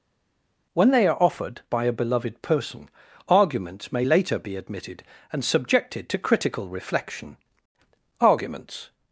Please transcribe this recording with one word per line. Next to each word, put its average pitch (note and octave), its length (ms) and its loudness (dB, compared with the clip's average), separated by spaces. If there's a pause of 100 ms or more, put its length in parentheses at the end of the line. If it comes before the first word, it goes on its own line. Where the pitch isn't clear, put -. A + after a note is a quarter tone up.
(720)
When A3 180 6
they A#3 160 4
are D#3 140 2
offered A#2 480 0
by A#2+ 160 0
a A#2+ 80 2
beloved A#2 480 -2
person, A#2 480 -4 (380)
arguments C3 640 2
may B2+ 120 0
later C#3+ 380 2
be G2 160 -8
admitted F#2+ 480 -10 (300)
and C3+ 120 -4
subjected C3 640 0
to F#3 100 -2
critical A#2 500 0
reflection. - 680 -6 (840)
Arguments G#2+ 680 0 (200)